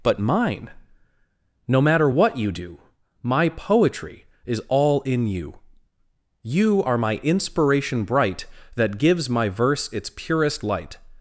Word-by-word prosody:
But - - +2
mine! - - -1 1.0
no 130 +2 +4
matter 155 +1 +4
what 170 - +3
you 105 -3 -2
do, 90 -2 -10 0.4
My 145 +7 +2
poetry 205 +7 0 0.2
is 115 -3 -4
all 140 +1 +3
in 125 -3 -1
you; 90 -8 -7 0.8
You 195 - +2
are 120 -2 0
my 110 -1 0
inspiration 140 - +1
bright 110 -5 0 0.3
That 105 -3 -1
gives 165 0 +3
my 115 -3 0
verse 120 +9 -1
its - - -7
purest 155 -2 -2
light. 100 -4 -5
130 Hz, 135 wpm, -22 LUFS, 110-155 Hz, 1.0 s, no